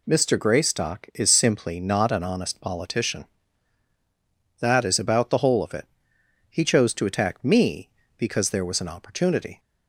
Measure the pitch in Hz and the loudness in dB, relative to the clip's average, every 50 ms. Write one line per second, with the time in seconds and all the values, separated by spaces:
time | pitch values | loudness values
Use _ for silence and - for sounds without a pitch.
0 | _ - 156 156 - - 123 98 - 107 107 139 160 - - - 95 80 87 - | _ 2 2 2 4 2 0 2 4 2 2 4 2 0 -4 -4 -6 -6 -8 -12
1 | - - _ - 110 - - - - 117 104 - - 85 85 87 90 95 101 101 | -16 -18 _ -2 2 4 4 4 4 2 0 0 -6 -8 -8 -6 -2 0 2 2
2 | 110 113 113 92 87 92 92 92 90 - - _ - 98 92 85 87 - - 120 | 2 2 0 -2 -2 -4 -6 -6 -6 -8 -10 _ -8 -8 -6 -6 -8 -6 -4 -4
3 | 113 - - - - _ _ _ _ _ _ _ _ _ _ _ _ _ _ _ | -4 -4 -6 -8 -14 _ _ _ _ _ _ _ _ _ _ _ _ _ _ _
4 | _ _ _ _ _ _ _ _ _ _ _ _ - 120 123 127 120 95 92 - | _ _ _ _ _ _ _ _ _ _ _ _ 0 2 2 2 2 0 -2 -2
5 | 101 101 110 120 120 _ - - 143 131 127 107 80 - - 76 - _ _ _ | 0 0 2 0 2 _ 0 2 2 2 2 2 -2 -4 -8 -12 -12 _ _ _
6 | _ _ _ _ _ _ _ _ _ _ _ - 160 - - 147 123 117 - - | _ _ _ _ _ _ _ _ _ _ _ -4 -2 2 4 4 4 4 2 -2
7 | 117 98 - - 107 92 - _ - 131 196 247 196 107 73 - - _ _ _ | -4 -2 0 -2 -2 -2 -4 _ 0 2 4 4 4 2 -2 -8 -14 _ _ _
8 | _ _ _ _ 120 107 - 113 98 - - 98 92 87 92 - 95 82 80 87 | _ _ _ _ -6 -2 -2 -2 -2 0 -2 -4 -4 -4 -4 -6 -6 -6 -12 -14
9 | - - - - 175 185 165 117 - 87 90 _ _ _ _ _ _ | -18 -14 -4 -2 0 0 0 -2 -4 -8 -16 _ _ _ _ _ _